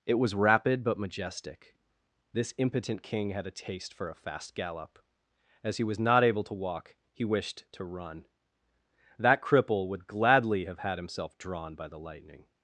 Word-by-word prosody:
It 120 - +3
was 115 -4 +2
rapid 110 +5 +5
but 115 -3 0
majestic. 100 -4 -9 0.6
This 120 +1 -3
impotent 125 -5 -2
king 105 -3 -3
had 100 -1 -6
a 95 - -8
taste 95 0 -9
for - - -7
a - - -12
fast - - -10
gallop; - - -8 0.6
as 105 -2 -3
he 120 - 0
was 110 -1 -3
not 120 +2 +6
able 110 -3 +4
to 105 - -9
walk, 95 -2 -7 0.2
he - - -5
wished 105 -4 -2
to - - -10
run: 85 -3 -11 0.9
that - - +6
cripple 95 -3 +3
would 95 -1 -8
gladly 110 -2 +5
have 90 -2 -11
had 95 -2 -3
himself 90 -1 -8
drawn 80 -4 -9
by - - -11
the 80 - -15
lightning. 80 -1 -16
100 Hz, 175 wpm, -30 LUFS, 90-115 Hz, 0.9 s, not